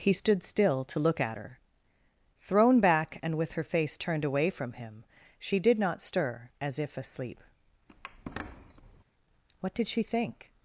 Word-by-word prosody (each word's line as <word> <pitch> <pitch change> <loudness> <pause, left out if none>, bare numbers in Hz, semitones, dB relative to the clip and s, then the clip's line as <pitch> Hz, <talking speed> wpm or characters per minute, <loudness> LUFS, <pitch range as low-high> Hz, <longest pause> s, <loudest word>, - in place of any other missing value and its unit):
He 195 - +4
stood 200 +1 +4
still 185 -9 +2
to 155 - -5
look 165 +1 +1
at 110 -1 -2
her. 120 +5 -15 0.8
Thrown 230 +6 +6
back 160 -6 +3
and 160 -1 -3
with 165 0 -2
her 165 -2 -4
face 160 -2 -1
turned 160 -4 -3
away 145 +5 +1
from 140 -10 -8
him, 115 -1 -15 0.3
she 195 - -1
did 235 +5 +4
not 190 -5 -1
stir 125 -9 -3
as 140 -1 -4
if 150 -3 -6
asleep. 130 -2 -7 2.2
What 190 0 -6
did 230 -4 -1
she 225 -2 0
think? 230 +2 -5
160 Hz, 160 wpm, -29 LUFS, 135-195 Hz, 2.2 s, Thrown